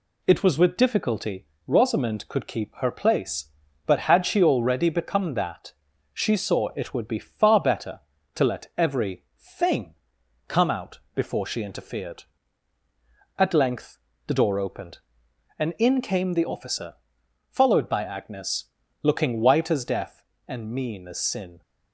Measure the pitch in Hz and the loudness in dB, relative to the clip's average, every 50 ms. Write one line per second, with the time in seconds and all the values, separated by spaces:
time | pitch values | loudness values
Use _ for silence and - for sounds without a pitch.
0 | _ _ _ _ _ - 180 - - 190 139 139 175 180 180 - 247 240 - 196 | _ _ _ _ _ 2 4 4 4 0 4 4 2 2 4 2 0 2 2 0
1 | - 127 113 101 - 110 98 95 _ _ _ _ _ - 131 190 247 254 - 165 | 0 0 -4 -2 -4 -6 -6 -8 _ _ _ _ _ 2 4 4 4 4 2 0
2 | 127 113 107 101 - _ - 131 - - - 117 107 - _ - - 123 - - | 0 0 -2 -4 -6 _ -6 -6 -6 -4 -6 -6 -6 -6 _ -4 -4 -4 -4 0
3 | - 220 220 113 95 - - - - _ _ _ _ _ _ _ _ - 147 - | 0 0 0 0 -2 -6 -10 -10 -12 _ _ _ _ _ _ _ _ 2 2 2
4 | - - 165 185 180 - - 208 180 160 139 123 117 127 127 131 170 170 156 175 | 4 4 4 4 4 0 2 4 4 4 4 4 2 0 0 2 0 0 0 -2
5 | 165 - - 202 196 170 123 107 92 87 85 - - - _ _ _ _ _ _ | -4 -2 -2 -2 -2 0 -2 -4 -4 -4 -8 -14 -20 -20 _ _ _ _ _ _
6 | _ _ _ - - - 214 196 - - 175 127 107 - - 143 127 - - 123 | _ _ _ -4 0 0 0 0 2 0 0 0 0 -2 -4 -6 -6 -4 -4 -6
7 | 110 - 117 104 - _ _ _ 214 214 220 196 135 139 110 - - 101 87 - | -4 -2 -4 -6 -6 _ _ _ 4 4 4 4 4 2 0 0 -4 -12 -12 -14
8 | _ _ _ _ _ _ _ - 147 120 101 - - - _ - 170 151 139 131 | _ _ _ _ _ _ _ 0 0 0 0 -4 -10 -10 _ 0 0 0 0 -2
9 | 110 98 92 - _ _ _ _ _ - - - 339 370 269 123 90 78 _ _ | -2 -2 -4 -8 _ _ _ _ _ -20 -4 0 0 0 0 -2 -4 -8 _ _
10 | _ _ _ _ _ _ _ _ _ _ - 170 180 156 120 95 90 - - - | _ _ _ _ _ _ _ _ _ _ 0 2 2 2 0 -6 -6 -12 -18 -20
11 | _ _ _ - 123 - - 107 98 - - 120 107 101 101 - - - - 107 | _ _ _ -4 -4 -2 -4 -4 -4 -4 -6 -6 -6 -6 -8 -12 -12 -8 -8 -8
12 | 92 87 82 - - _ _ _ _ _ _ _ _ _ _ _ _ _ _ _ | -6 -8 -10 -12 -18 _ _ _ _ _ _ _ _ _ _ _ _ _ _ _
13 | _ _ _ _ _ _ _ - 190 185 - 156 135 127 123 120 - - - _ | _ _ _ _ _ _ _ -2 0 2 4 2 2 2 0 -6 -10 -20 -20 _
14 | _ _ _ _ _ - 139 127 117 104 98 98 98 95 - - 95 87 - _ | _ _ _ _ _ -2 2 2 2 2 2 -2 -4 -4 -6 -10 -14 -14 -16 _
15 | _ _ _ _ _ _ _ _ _ _ _ - 156 160 - - 220 247 269 262 | _ _ _ _ _ _ _ _ _ _ _ -4 -4 -4 0 0 2 2 2 2
16 | 247 - 190 180 190 185 175 170 - 131 - - - 123 - - 92 82 - _ | 0 0 -2 0 0 0 0 0 0 0 -4 -8 -8 -10 -8 -8 -8 -12 -12 _
17 | _ _ _ _ _ _ _ _ _ _ _ - 269 269 214 160 117 - - 107 | _ _ _ _ _ _ _ _ _ _ _ 2 4 4 4 2 2 0 -4 -4
18 | 107 90 98 98 - - 104 98 95 - - - - _ _ _ _ _ _ _ | -4 -6 -8 -10 -10 -10 -14 -10 -8 -8 -8 -8 -10 _ _ _ _ _ _ _
19 | - 147 151 - 156 131 117 110 110 123 139 160 156 - 165 139 - - 123 107 | 0 0 0 0 -2 -2 -2 2 4 4 4 4 2 0 -2 -2 -2 -4 -4 -4
20 | 95 - _ _ _ _ _ _ _ - 131 120 110 107 117 131 131 120 107 95 | -4 -8 _ _ _ _ _ _ _ -10 -10 -8 -8 -6 -6 -4 -4 -4 -6 -8
21 | 90 90 87 - - - - 117 98 87 87 82 _ _ _ _ _ _ | -10 -12 -10 -6 -6 -6 -6 -6 -10 -12 -14 -20 _ _ _ _ _ _